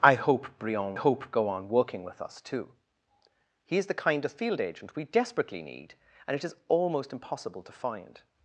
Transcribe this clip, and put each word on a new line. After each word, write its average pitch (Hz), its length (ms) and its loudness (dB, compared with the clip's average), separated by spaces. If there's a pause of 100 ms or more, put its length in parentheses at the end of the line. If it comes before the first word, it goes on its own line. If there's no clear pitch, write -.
"I 135 120 10
hope 127 320 2 (100)
Brion 101 400 -2
hope 127 360 2
go 110 200 2
on 95 200 -4
working 117 340 2
with 90 180 -12
us - 200 -10
too. 120 280 -8 (960)
He 170 120 0
is 196 100 0
the 196 60 -4
kind 147 320 0
of 135 60 -2
field 226 300 -4
agent 95 340 -8
we 156 100 -6
desperately 165 560 0
need, 71 340 -16 (320)
and 135 80 -2
it 143 80 -6
is 170 120 -8 (120)
almost 165 460 0
impossible 110 500 -10
to - 80 -18
find." - 500 -10 (240)